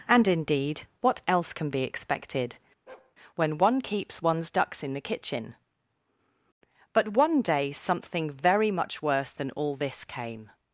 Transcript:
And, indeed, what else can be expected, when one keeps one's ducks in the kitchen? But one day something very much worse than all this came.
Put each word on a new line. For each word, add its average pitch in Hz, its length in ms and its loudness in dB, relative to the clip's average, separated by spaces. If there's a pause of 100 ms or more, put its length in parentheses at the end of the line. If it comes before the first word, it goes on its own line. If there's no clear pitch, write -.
And, 233 200 6
indeed, 151 600 0 (140)
what 254 260 2
else 175 260 2
can 156 160 -4
be 135 140 -2
expected, - 720 -4 (800)
when 156 220 0
one 233 240 4
keeps - 400 -6
one's 165 280 0
ducks - 320 -2
in 135 120 -4
the 139 80 -6
kitchen? - 540 -6 (1400)
But 214 160 2
one 285 320 4
day 143 320 0
something 170 560 -2
very 185 420 2
much - 300 -4
worse 139 300 0
than 135 180 -6
all 147 260 -4
this 135 300 -6
came. 113 440 -10 (240)